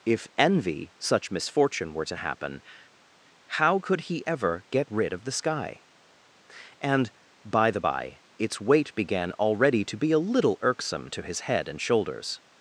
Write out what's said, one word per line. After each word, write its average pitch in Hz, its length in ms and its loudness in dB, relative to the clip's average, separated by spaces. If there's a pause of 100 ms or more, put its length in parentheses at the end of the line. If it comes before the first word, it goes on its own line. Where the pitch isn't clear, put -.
If 113 300 0
envy 127 600 0
such - 340 -2
misfortune 92 600 -2
were 80 120 -4
to 90 100 -8
happen, 69 460 -8 (920)
how 170 260 2
could 185 220 -2
he - 240 -6
ever 98 460 -2
get 135 180 0
rid 104 220 -2
of 92 140 -8
the 135 60 -6
sky? 147 540 -6 (960)
And, 135 300 4 (320)
by 110 280 4
the 98 100 -2
by, 65 400 -2 (180)
its - 240 -4
weight 143 340 4
began 90 380 -2
already 110 520 2
to - 120 -8
be 156 140 0
a 156 80 4
little 190 420 2
irksome 82 500 -2
to 90 120 -8
his - 180 -8
head 85 280 -2
and 73 120 -10
shoulders. 82 600 -2 (200)